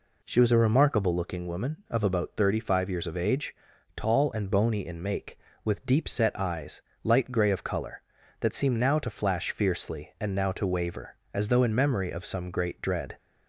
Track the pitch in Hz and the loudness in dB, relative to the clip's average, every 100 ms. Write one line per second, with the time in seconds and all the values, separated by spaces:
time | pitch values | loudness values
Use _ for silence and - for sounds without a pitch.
0 | _ _ - 123 120 117 113 113 143 107 | _ _ -2 2 4 6 4 4 4 2
1 | 95 87 87 90 87 87 127 156 _ 120 | 0 0 -2 -6 -4 -4 -4 -6 _ -2
2 | 107 90 85 - 98 107 - 92 92 90 | 0 0 -2 0 2 2 0 0 0 -4
3 | 85 85 92 139 - _ _ _ _ - | -4 -2 0 -2 -4 _ _ _ _ -6
4 | 110 120 143 110 98 101 113 107 76 85 | 0 2 0 -2 0 2 2 0 -4 -6
5 | 95 98 - - _ _ - 101 - 139 | -2 -4 -6 -20 _ _ -4 -2 2 0
6 | - - 110 - 95 82 76 - _ _ | 0 0 -2 0 -4 -4 -8 -14 _ _
7 | - 123 - 117 104 92 - 87 62 - | 2 2 2 0 2 0 -2 -4 -6 -12
8 | _ _ _ _ 110 - 139 117 123 151 | _ _ _ _ -2 0 0 2 2 0
9 | 117 - 101 87 - - 98 87 - 78 | -2 -2 -2 0 -4 0 0 0 -4 -8
10 | 73 _ 104 98 95 92 95 90 87 85 | -10 _ -4 0 0 0 0 0 -2 -6
11 | 60 - _ 104 104 123 120 110 143 110 | -14 -18 _ -4 2 2 4 2 0 0
12 | 92 87 - 92 90 90 87 - - 90 | -2 -4 -4 -6 -4 -2 -4 -4 -2 -2
13 | 69 - _ _ | -4 -12 _ _